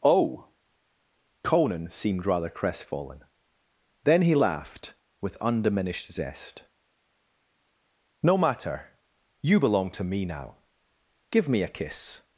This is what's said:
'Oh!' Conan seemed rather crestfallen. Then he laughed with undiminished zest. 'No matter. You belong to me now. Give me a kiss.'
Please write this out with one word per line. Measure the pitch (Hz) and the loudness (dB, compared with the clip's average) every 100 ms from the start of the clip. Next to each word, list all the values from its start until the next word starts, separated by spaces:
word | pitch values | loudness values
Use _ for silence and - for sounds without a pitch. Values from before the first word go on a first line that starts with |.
'Oh!' | 143 190 82 64 - _ _ _ _ _ _ _ _ _ | 6 4 2 -4 -16 _ _ _ _ _ _ _ _ _
Conan | - 165 139 85 82 | 0 2 2 -2 -4
seemed | - 107 95 | -2 0 0
rather | 95 87 85 | 0 -2 -2
crestfallen. | - 95 - - 73 69 69 - _ _ _ _ _ _ _ | -4 -2 -2 -6 -8 -8 -14 -20 _ _ _ _ _ _ _
Then | 139 170 | 2 4
he | 170 | 6
laughed | 147 107 78 73 - - - _ _ | 4 4 0 -10 -14 -16 -16 _ _
with | 98 - | -8 -2
undiminished | 113 117 107 98 92 - - | -2 0 0 0 -2 -6 -6
zest. | - 69 - - - - _ _ _ _ _ _ _ _ _ _ _ _ _ _ _ | -6 -6 -6 -8 -10 -20 _ _ _ _ _ _ _ _ _ _ _ _ _ _ _
'No | 160 190 | 2 4
matter. | 160 123 - 67 - _ _ _ _ _ | 2 0 -6 -8 -12 _ _ _ _ _
You | 143 202 | 2 4
belong | 160 101 92 | 4 2 0
to | - | -4
me | 90 98 92 | -4 -2 -4
now. | 78 67 - _ _ _ _ _ _ _ | -8 -12 -18 _ _ _ _ _ _ _
Give | 226 165 | 0 2
me | 113 | 0
a | 87 | 0
kiss.' | - 78 - - - _ | -4 -4 -2 -4 -6 _